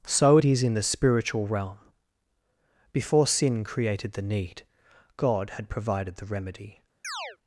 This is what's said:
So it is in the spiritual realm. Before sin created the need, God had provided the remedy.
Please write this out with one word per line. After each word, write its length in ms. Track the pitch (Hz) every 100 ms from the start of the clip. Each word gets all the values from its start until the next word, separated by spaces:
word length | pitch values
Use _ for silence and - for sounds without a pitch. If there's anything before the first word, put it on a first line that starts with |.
So 320 | - - 143
it 100 | 156
is 180 | 143 131
in 120 | 127
the 80 | 110
spiritual 640 | 101 - 135 117 - 113 101
realm. 320 | 104 98 98 _ _ _ _ _ _ _ _ _ _ _
Before 340 | 139 - 151 147
sin 380 | - 139 117
created 480 | 104 - 113 101 110
the 100 | -
need, 400 | 101 104 90 - _ _ _ - _ -
God 340 | 135 104 101
had 180 | - 107
provided 480 | - 110 98 95 87
the 80 |
remedy. 580 | 98 101 95 87 101 - _ _ - - 302 427